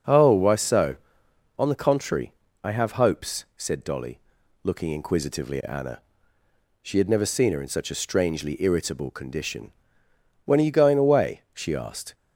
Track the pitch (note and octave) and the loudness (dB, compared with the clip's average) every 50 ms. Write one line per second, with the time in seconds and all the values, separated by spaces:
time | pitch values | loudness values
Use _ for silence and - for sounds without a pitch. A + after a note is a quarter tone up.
0 | _ - C#3 D3 D3+ C#3 A2 F#2+ F#2 G#2 G#2+ G#2+ - - A#2+ G#2 D#2+ C#2 C2+ - | _ 4 6 6 8 6 6 6 4 4 2 2 0 0 2 2 2 0 -4 -10
1 | _ _ _ _ _ _ _ _ _ _ _ - C3 D3 C#3 - - C#3+ C#3 C#3 | _ _ _ _ _ _ _ _ _ _ _ -4 -2 -2 -2 0 2 0 0 0
2 | - - - C#2+ A#1 - _ _ _ _ _ _ - G#2+ G#2+ A#2 A#2 G#2+ - - | -2 -4 -6 -6 -6 -8 _ _ _ _ _ _ -8 -6 -2 -2 -2 -2 2 2
3 | B2+ G#2+ E2 - - - - - - _ _ _ - - D#2 C#2 - - C#2+ C2 | 2 2 2 0 -6 -10 -10 -10 -12 _ _ _ -6 -6 -6 -6 -4 -8 -6 -6
4 | A#1+ B1 A#1+ _ _ _ _ _ _ _ _ _ _ F#2 F2 - F2 D#2+ D2+ D2+ | -8 -10 -12 _ _ _ _ _ _ _ _ _ _ -6 -4 -2 -4 -4 -4 -6
5 | D2 - F#2 E2+ C#2+ C#2+ - D#2 C2+ B1 C#2 C2+ - - B1 C#2+ C2 B1+ A#1+ - | -2 -2 -2 0 0 -4 -8 -8 -8 -6 -6 -6 -6 -6 -8 -8 -8 -8 -12 -14
6 | _ _ _ _ _ _ _ _ _ _ _ _ _ _ _ _ _ - - G2 | _ _ _ _ _ _ _ _ _ _ _ _ _ _ _ _ _ -2 0 0
7 | G2 F#2 A2+ G#2 G#2 - - - C3 A2 E2+ C#2+ C#2 C#2 - - - - C#2+ - | 2 2 2 0 0 -2 2 2 2 2 2 -2 -6 -6 -6 -6 -6 -6 -8 -8
8 | - - - F#2+ F2+ E2+ D#2+ D2 D2 D2+ D2 - F#2 F#2+ F2 E2 - - D#2 B1+ | -8 0 0 2 2 2 -2 -4 -6 -6 -4 -2 0 0 0 0 -2 -4 -6 -6
9 | D2 C2 _ - C2+ C2 C#2 D2+ D2+ - - A#1 A1+ - _ _ _ _ _ _ | -8 -10 _ -12 -12 -8 -8 -6 -6 -6 -10 -10 -14 -16 _ _ _ _ _ _
10 | _ _ _ _ _ _ _ _ _ - C#3+ D3+ D#3 D#3 C3+ D#3+ D3 C#3+ C#3+ C#3 | _ _ _ _ _ _ _ _ _ 2 2 2 2 2 4 4 4 6 6 4
11 | C#3 C#3+ D3 C3 F#2 B1 - - _ _ _ - - - D2+ C2 A#1+ G#1+ - - | 4 4 4 4 2 0 -6 -12 _ _ _ -10 -6 -6 -4 -4 -6 -10 -12 -14
12 | - - - _ _ _ _ | -16 -16 -20 _ _ _ _